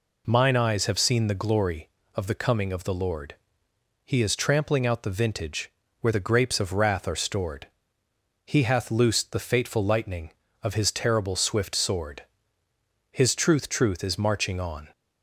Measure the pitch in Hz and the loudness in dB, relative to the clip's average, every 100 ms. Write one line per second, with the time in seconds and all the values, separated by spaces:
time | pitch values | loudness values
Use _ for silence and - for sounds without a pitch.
0 | _ _ - 117 131 123 117 104 - 101 | _ _ 2 4 4 4 2 0 0 0
1 | - 120 107 95 107 110 95 78 - _ | 2 2 2 0 2 2 2 -2 -12 _
2 | _ - 101 113 - 113 98 92 - 90 | _ -8 -4 -2 0 0 0 -4 -4 -2
3 | 92 80 71 - _ _ _ _ _ _ | -2 -4 -8 -18 _ _ _ _ _ _
4 | - 131 104 - - 147 147 143 120 117 | -2 0 2 0 2 0 2 0 0 -2
5 | 104 95 113 - 80 - - _ _ _ | -2 0 -2 -2 -6 -8 -10 _ _ _
6 | 117 107 92 117 127 - 92 95 107 95 | 0 0 0 0 0 -2 -2 0 0 0
7 | - 80 - 104 87 71 - _ _ _ | -4 -4 -4 -2 -4 -8 -16 _ _ _
8 | _ _ _ _ - 147 117 127 - 113 | _ _ _ _ 0 2 4 0 0 4
9 | 120 - - - - 123 123 113 98 113 | 4 2 -2 -6 0 -2 0 -2 0 0
10 | 107 90 82 _ _ _ 110 110 101 - | -2 -8 -10 _ _ _ -4 0 -2 0
11 | 120 113 98 92 - 110 98 - - 92 | 0 0 0 -2 0 -2 -2 -4 -2 -2
12 | 76 71 - _ _ _ _ _ _ _ | -4 -14 -20 _ _ _ _ _ _ _
13 | _ - 123 - - 151 - - 117 90 | _ 2 2 4 2 2 2 0 0 0
14 | 98 90 107 104 - 92 90 73 76 _ | -4 0 0 0 -2 -4 -6 -8 -16 _
15 | _ _ | _ _